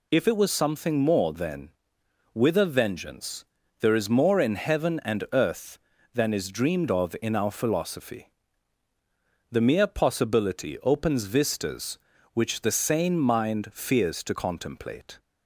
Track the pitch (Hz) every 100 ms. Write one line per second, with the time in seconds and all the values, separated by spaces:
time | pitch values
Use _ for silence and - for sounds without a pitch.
0 | _ 160 226 214 202 - 151 151 170 151
1 | 143 165 82 78 82 71 69 _ _ _
2 | _ _ _ 110 135 175 190 131 110 85
3 | 78 65 - - _ _ _ _ 113 110
4 | 101 120 165 196 123 101 - 156 165 160
5 | - 104 90 131 101 - - - _ _
6 | _ - 110 104 92 101 135 180 151 92
7 | 90 - 110 110 104 - 123 92 80 -
8 | - 107 - _ _ _ _ _ _ _
9 | _ _ _ _ _ 117 117 170 202 -
10 | 143 - 113 113 101 - 78 67 127 147
11 | 170 135 101 127 147 - 78 62 - -
12 | _ _ _ 117 113 - - - - 156
13 | 175 175 127 117 110 107 104 - - 127
14 | 87 78 - 98 95 85 76 67 58 57
15 | - - _ _